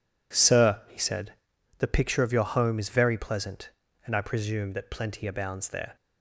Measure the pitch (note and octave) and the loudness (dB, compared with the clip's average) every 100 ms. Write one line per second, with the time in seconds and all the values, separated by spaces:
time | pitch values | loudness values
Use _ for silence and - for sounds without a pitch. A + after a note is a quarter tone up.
0 | _ _ _ - - B2 A2+ G2+ - - | _ _ _ 2 6 8 6 4 -10 -6
1 | - G2 G2+ _ _ _ _ _ B2+ - | -4 -4 -8 _ _ _ _ _ 0 0
2 | B2+ - A#2+ A#2+ G#2 B2+ A#2 A2 G2+ B2+ | 0 0 2 2 2 2 2 0 0 2
3 | A#2+ A2 - G#2 G2 G2 - _ _ _ | 2 0 -4 -6 -6 -12 -18 _ _ _
4 | - G#2+ G#2 A#2 G#2 A2 G2+ G2 - - | -4 -4 -2 -4 -2 -4 -4 -6 -8 -8
5 | A2 - G2+ G2 F#2+ F#2+ - F#2 - - | -6 -6 -6 -6 -6 -6 -8 -8 -10 -14
6 | _ _ | _ _